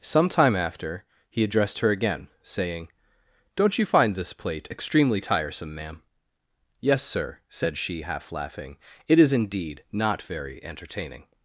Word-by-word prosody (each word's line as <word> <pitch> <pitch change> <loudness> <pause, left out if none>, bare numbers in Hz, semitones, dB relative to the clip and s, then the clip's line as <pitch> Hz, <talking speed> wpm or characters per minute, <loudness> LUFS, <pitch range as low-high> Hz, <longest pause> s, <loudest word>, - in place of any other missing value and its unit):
Some 160 +4 +4
time 140 - +5
after, 90 -3 -4 0.3
he 115 - 0
addressed 105 -1 +1
her 110 -1 +4
again, 100 - -1
saying, 85 -3 -4 0.7
"Don't 200 0 +3
you 220 - +3
find 110 - +4
this 90 -2 -4
plate 75 - -7
extremely 135 -10 +3
tiresome, 80 -5 -2
ma'am?" 80 +1 -11 0.8
"Yes, 135 +1 +3
sir," 140 - -2
said 80 -3 -2
she 85 -4 -3
half 75 - -7
laughing, 70 +1 -9 0.3
"it 160 - +6
is 155 -4 +9
indeed 100 - -2
not 105 0 0
very - - -9
entertaining!" - - -10
105 Hz, 145 wpm, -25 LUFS, 85-135 Hz, 0.8 s, is